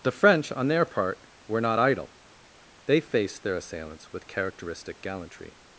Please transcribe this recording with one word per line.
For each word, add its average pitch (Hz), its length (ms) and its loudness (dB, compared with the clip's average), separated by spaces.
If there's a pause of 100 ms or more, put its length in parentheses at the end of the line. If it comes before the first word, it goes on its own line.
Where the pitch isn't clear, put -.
The 131 80 2
French, 180 420 4
on 131 140 -2
their 160 180 2
part, - 380 -2 (240)
were 110 140 0
not 113 180 2
idle; 113 360 2 (720)
they 151 160 4
faced - 420 -2
their 95 140 -2
assailants 80 560 -12
with 95 140 -10
characteristic 90 760 -8
gallantry. 87 560 -12 (200)